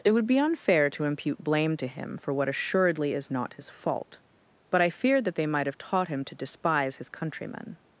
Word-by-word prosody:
"It 210 - +6
would 225 0 +3
be 255 +2 +5
unfair 200 - +4
to 150 - -4
impute 145 +5 -2
blame 155 0 +2
to 130 - -4
him 130 - -9
for 140 - -4
what 140 0 +1
assuredly 160 -1 +2
is 140 - -5
not 125 -3 -3
his - - -16
fault, - - -5 0.5
but 180 - +4
I 175 - +6
feared 260 +8 +2
that 180 -3 -1
they 160 -2 0
might 145 -2 0
have 140 - -4
taught 185 -1 -1
him 140 -4 -4
to - - -11
despise 140 0 -1
his 125 - -13
countrymen." 160 0 -9
155 Hz, 220 wpm, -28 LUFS, 140-185 Hz, 0.5 s, It